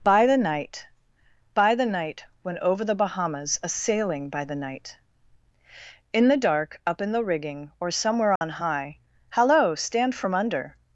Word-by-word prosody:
By 205 Hz, +3 st, +7 dB
the 270 Hz, +2 st, +5 dB
night, 205 Hz, -, -2 dB, 0.7 s
by 210 Hz, +1 st, +5 dB
the 260 Hz, +1 st, +1 dB
night, 175 Hz, -9 st, -4 dB, 0.2 s
When 180 Hz, -1 st, -7 dB
over 185 Hz, +5 st, 0 dB
the 220 Hz, -1 st, 0 dB
Bahamas 170 Hz, -8 st, -1 dB
a 175 Hz, -, -6 dB
sailing 175 Hz, -7 st, -1 dB
by 145 Hz, 0 st, -5 dB
the 145 Hz, +1 st, -7 dB
night. 135 Hz, -1 st, -10 dB, 1.1 s
In 230 Hz, +3 st, +5 dB
the 280 Hz, +2 st, +6 dB
dark, 155 Hz, -, 0 dB
up 170 Hz, +2 st, -1 dB
in 200 Hz, +1 st, -2 dB
the 235 Hz, +1 st, 0 dB
rigging, 150 Hz, -6 st, -5 dB
or 175 Hz, 0 st, -4 dB
somewhere 220 Hz, +4 st, +2 dB
on 165 Hz, -4 st, 0 dB
high, 150 Hz, -2 st, -4 dB, 0.3 s
"Hallo! 265 Hz, -, +5 dB
Stand 240 Hz, +9 st, 0 dB
from 195 Hz, -, -3 dB
under!" 205 Hz, +6 st, -2 dB
185 Hz, 165 wpm, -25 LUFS, 155-225 Hz, 1.1 s, By